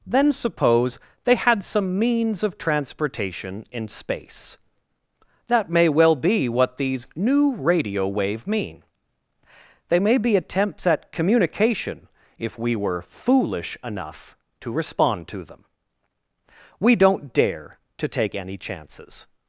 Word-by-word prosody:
Then 275 Hz, +4 st, +4 dB
suppose 125 Hz, -, +1 dB, 0.2 s
they 245 Hz, 0 st, +6 dB
had 235 Hz, -4 st, +3 dB
some 190 Hz, -1 st, -1 dB
means 225 Hz, -3 st, 0 dB
of 210 Hz, -1 st, -1 dB
transportation 115 Hz, -, -3 dB
in 115 Hz, -3 st, -6 dB
space. -, -, -7 dB, 0.9 s
"That 235 Hz, -5 st, +2 dB
may 170 Hz, 0 st, +5 dB
well 160 Hz, +1 st, +6 dB
be 165 Hz, -, +1 dB
what 125 Hz, +1 st, +1 dB
these 130 Hz, -2 st, -3 dB
new 275 Hz, -, +3 dB
radio 150 Hz, -, 0 dB
wave 100 Hz, +3 st, -3 dB
mean. 215 Hz, +1 st, -3 dB, 1.1 s
They 175 Hz, -, +4 dB
may 215 Hz, +7 st, +4 dB
be 235 Hz, -3 st, +2 dB
attempts 195 Hz, -1 st, -1 dB
at 170 Hz, -, +1 dB
communication 215 Hz, +4 st, +1 dB, 0.3 s
if 115 Hz, 0 st, -7 dB
we 120 Hz, +1 st, -1 dB
were 95 Hz, -4 st, -2 dB
foolish 255 Hz, -, 0 dB
enough -, -, -10 dB, 0.3 s
to -, -, -7 dB
respond -, -, 0 dB
to -, -, -9 dB
them. -, -, -21 dB, 1.1 s
We 240 Hz, +1 st, +6 dB
don't 190 Hz, -, +3 dB
dare -, -, 0 dB, 0.2 s
to -, -, -2 dB
take -, -, -2 dB
any 95 Hz, -1 st, -7 dB
chances. -, -, -11 dB
170 Hz, 130 wpm, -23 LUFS, -, 1.1 s, they